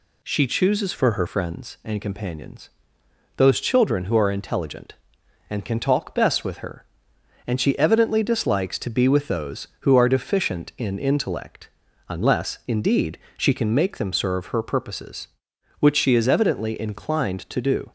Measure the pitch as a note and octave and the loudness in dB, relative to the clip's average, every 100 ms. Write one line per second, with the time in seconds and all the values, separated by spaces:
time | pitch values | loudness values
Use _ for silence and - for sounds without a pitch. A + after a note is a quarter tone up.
0 | _ _ - - C3+ - F#3 G#3 G3 - | _ _ -6 -2 0 2 2 2 -4 2
1 | B2+ G#2 F2 G2+ E2+ E2+ - - A2+ G#2 | 2 2 -2 0 -2 -6 -12 -14 -6 -4
2 | G#2+ G2 G2+ D#2+ G#1+ G1+ - _ _ _ | -4 -4 -6 -6 -10 -16 -20 _ _ _
3 | _ _ _ - C3+ B2+ - B3+ F3+ G2+ | _ _ _ 4 4 4 2 2 4 0
4 | F2+ A2+ G2+ G2+ - G#2+ D#2 - - - | 2 2 2 0 -2 -4 -4 -10 -16 -20
5 | _ _ _ _ _ G#2 - A2+ C#3 C3+ | _ _ _ _ _ -6 -2 -2 2 0
6 | - - G#3 - G2 F2+ F2 - _ _ | 0 0 2 2 -4 -6 -10 -12 _ _
7 | _ _ _ _ - B2+ C#3 C3+ D#3+ A3 | _ _ _ _ -4 0 0 2 2 4
8 | A3+ A3 G#3+ A3+ - G2+ F#2+ - - A2+ | 2 0 0 -2 0 0 -2 -4 -4 2
9 | B2+ C#3+ - F2 D2 D2+ - _ - C3 | 4 2 0 -4 -4 -8 -14 _ 4 6
10 | B2 B2+ - G3 - F2+ E2 - G#2+ F#2+ | 6 2 0 -2 0 -4 -8 -6 -4 -2
11 | B2 C#3+ - E2+ - - - _ _ _ | 0 0 -2 -6 -8 -20 -20 _ _ _
12 | - E2+ A#2 F#2+ E2+ - - A2 A2+ A#3 | -10 -2 0 0 -2 -10 -4 0 2 0
13 | E2+ - - - - - G#2+ A#2+ F#3+ - | 0 -6 -20 -2 -2 0 0 2 0 -2
14 | G2 F#2 G2 F#2 - A#2 - C3+ - - | -4 -2 -2 -2 -2 -4 -2 -4 -4 -12
15 | - - - _ _ _ _ _ D3 D3 | -12 -14 -16 _ _ _ _ _ 2 4
16 | - A#2+ A2+ E3+ G#3 A2 A2 A2 A2 G2+ | 2 4 4 2 2 0 -4 -4 -6 -6
17 | - D#3 A2+ F#2+ - C3+ C3 G2+ - | -4 -2 0 -2 -4 -4 0 -2 -2